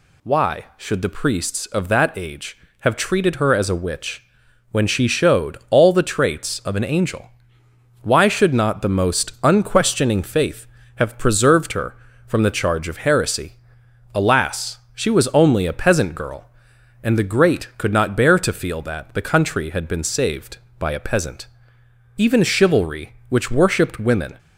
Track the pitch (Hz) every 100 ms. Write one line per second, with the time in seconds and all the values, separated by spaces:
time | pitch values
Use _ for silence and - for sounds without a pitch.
0 | _ _ 107 151 107 78 - _ - 98
1 | 95 - 151 92 - - - 107 90 110
2 | 156 - 82 73 - - _ _ 127 110
3 | - 190 180 - 139 110 95 87 90 78
4 | - - _ _ _ _ _ 107 107 -
5 | 120 - 170 113 73 - _ 123 175 180
6 | - - 120 73 - - - 101 - 160
7 | 175 - - _ _ _ _ _ _ _
8 | 104 139 202 - 190 123 110 - 104 95
9 | 92 - - - 131 202 196 185 - -
10 | 131 104 87 156 113 - - - - -
11 | 113 - 123 101 127 165 - 95 62 -
12 | - - - 110 107 - 87 82 82 78
13 | 147 147 76 - 76 - _ - _ _
14 | - 107 101 131 82 - - - _ -
15 | 220 214 127 143 160 110 87 - 180 170
16 | 95 78 71 65 - _ _ _ _ _
17 | 117 110 98 113 165 127 - - 110 107
18 | 104 98 135 180 - - 90 80 76 78
19 | - - - 160 156 - 80 87 82 87
20 | 82 - 117 69 - - _ - 80 73
21 | - 113 80 60 - _ - _ _ _
22 | _ - 226 240 175 - 185 139 82 76
23 | 76 - - 123 - 117 185 - - -
24 | 110 113 67 - _